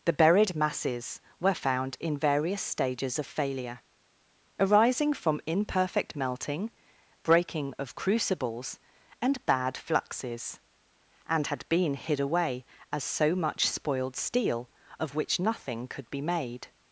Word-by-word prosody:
The 170 - +4
buried 175 +5 +7
masses 145 -5 -1 0.2
were 195 +3 +4
found 130 -4 -1
in 155 -3 -2
various 150 +7 +2
stages 130 +1 -1
of 150 - -3
failure, 130 -4 -3 0.8
arising 230 +9 +5
from 155 - 0
imperfect 185 0 0
melting, 145 - -3 0.5
breaking 160 -4 +3
of 140 -2 -6
crucibles, 140 - -1 0.4
and 255 +1 +1
bad 130 0 +2
fluxes; 125 -6 -3 0.7
and 160 -3 +1
had - - -3
been 165 -4 +3
hid 145 +1 -1
away 140 -4 0 0.3
as 150 -2 -1
so 155 +2 +2
much 160 -4 +2
spoiled 130 -3 -2
steel 130 - 0 0.3
of 150 -3 -4
which 155 +3 +1
nothing 130 - -2
could 135 -3 -10
be 140 -1 -5
made. 145 -7 -3
150 Hz, 130 wpm, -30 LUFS, 130-175 Hz, 0.8 s, buried